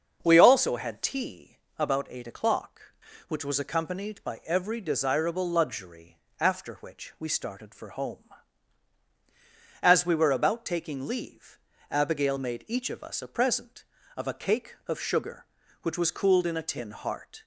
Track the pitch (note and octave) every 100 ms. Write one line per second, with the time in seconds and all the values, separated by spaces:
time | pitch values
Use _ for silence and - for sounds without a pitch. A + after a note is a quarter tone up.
0 | _ _ E3+ E3 G#3 C4+ - A#2+ B2 G#2+
1 | - C4+ F#3+ F2+ C#2+ _ _ - C#3+ C#3
2 | C#3 B2+ A#2+ - A3+ D#3+ - - - _
3 | - - - D3+ C#3+ C3+ C#3 E3 E3 F#3
4 | G#3 G#3 - A2+ - F3+ F#3 A#3 F3 C3+
5 | C3+ C#3+ E3 E3+ F3+ E3+ D3 - F#2 E2
6 | E2+ _ _ _ E3+ F3+ - G#2 G2 -
7 | - - D#3 - A2+ G2+ G#2 - G#2 -
8 | C3+ - _ - _ _ _ _ _ _
9 | _ _ _ _ _ - - - F3 F3+
10 | F3 D#3+ D#3 C3 D3 D#3 - F3 D#3+ C#3
11 | C#3 B3 C#3 - - - _ _ - D3
12 | D3 C#3+ C#3 C3+ B2+ A#2+ - A#3+ - B2+
13 | - - B2+ - B3+ - F2 - _ _
14 | _ - C3 - - A#3 - - - D#3
15 | - E3 A#2+ - _ _ _ _ E3 E3
16 | E3+ - G3 F#3 E3+ E3 D#3 C3+ A2 G#2
17 | B2 - - -